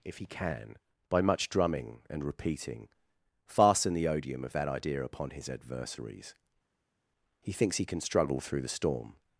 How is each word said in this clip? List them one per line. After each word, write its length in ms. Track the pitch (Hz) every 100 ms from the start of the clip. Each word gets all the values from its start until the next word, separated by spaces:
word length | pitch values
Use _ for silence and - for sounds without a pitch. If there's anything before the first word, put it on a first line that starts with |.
If 140 | - -
he 80 |
can, 500 | 98 - 90 62 53 - _ _ _
by 120 | 90
much 280 | 95 92 -
drumming 520 | 101 85 73 58 58 _
and 140 | 76
repeating, 680 | 71 - 85 76 - 57 52 _ _ _ _ _
fasten 480 | - - 104 98 95
the 140 | 85 82
odium 360 | 78 67 64
of 120 | 64
that 160 | 73 71
idea 340 | 67 78 69
upon 280 | 64 - 69
his 180 | 71 69
adversaries, 880 | 62 62 64 62 - 55 50 - - _ _ _ _ _ _ _ _ _ _
he 120 | -
thinks 240 | 98 104 -
he 80 |
can 160 | 95 85
struggle 400 | - 95 73 65
through 220 | - 71
the 60 | 65
storm. 480 | - 85 62 55 - _